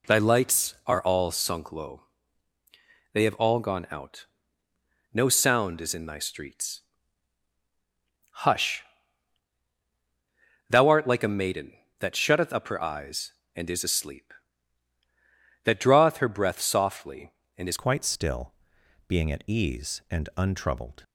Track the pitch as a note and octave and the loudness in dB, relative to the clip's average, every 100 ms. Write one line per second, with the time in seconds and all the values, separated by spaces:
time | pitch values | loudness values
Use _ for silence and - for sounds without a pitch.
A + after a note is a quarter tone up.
0 | - A2 G#2+ A#2+ B2+ - - - - F2+ | 4 4 6 4 4 -2 -2 -6 -2 0
1 | F#2 F#2 F2 - - E2+ D2 D#2+ C#2+ C2+ | 2 2 0 -2 -4 -6 -8 -12 -12 -16
2 | _ _ _ _ _ _ _ _ _ _ | _ _ _ _ _ _ _ _ _ _
3 | _ G#2 A2 G2 A2+ A#2 G#2+ F#2 E2+ D2+ | _ 0 0 2 0 0 -2 -6 -8 -12
4 | C2+ - - _ _ _ _ _ _ _ | -14 -20 -20 _ _ _ _ _ _ _
5 | _ G#2+ C3 - C#3 B2 G2 E2 E2 E2+ | _ 0 2 4 4 2 0 -6 -8 -8
6 | D#2+ D2 - - C#2 _ - - _ _ | -10 -10 -10 -10 -16 _ -12 -12 _ _
7 | _ _ _ _ _ _ _ _ _ _ | _ _ _ _ _ _ _ _ _ _
8 | _ _ _ - D3+ G2+ - - - _ | _ _ _ -2 0 0 -2 -4 -12 _
9 | _ _ _ _ _ _ _ _ _ _ | _ _ _ _ _ _ _ _ _ _
10 | _ _ _ _ _ _ _ B2 C#3+ D3+ | _ _ _ _ _ _ _ 6 8 6
11 | B2+ B2 G#2+ G2+ F#2+ F2+ C#2 - _ _ | 4 0 0 0 -2 -4 -10 -20 _ _
12 | F#2+ - - D#3 E3 A#2 - F2+ E2 D2+ | -6 -2 2 2 2 -4 -6 -6 -6 -6
13 | C#2+ - - _ _ - E2+ F2 F2 - | -10 -10 -12 _ _ -10 -6 -4 -2 -4
14 | - C#2 _ - _ _ _ _ _ _ | -6 -16 _ -20 _ _ _ _ _ _
15 | _ _ _ _ _ _ - A2+ C3 C#3 | _ _ _ _ _ _ -2 2 6 8
16 | D#3+ - B2 G2+ F#2+ - - G#2+ G2 - | 6 2 -4 0 -2 0 0 2 0 -2
17 | - C2+ - _ _ - F#2 E2 C3 C3+ | -16 -16 -18 _ _ -10 -6 -4 -2 -2
18 | - - D#2+ B1 B1 _ _ _ _ _ | -4 -4 -4 -4 -10 _ _ _ _ _
19 | _ F2+ D#2 C#2+ - A2 E2 B1 C#2+ - | _ -2 0 -4 -4 -2 -2 -4 -10 -10
20 | _ E2+ D#2 - F#2+ F#2 - B1+ A#1+ - | _ -6 -4 -2 -2 -2 -4 -4 -8 -16
21 | _ | _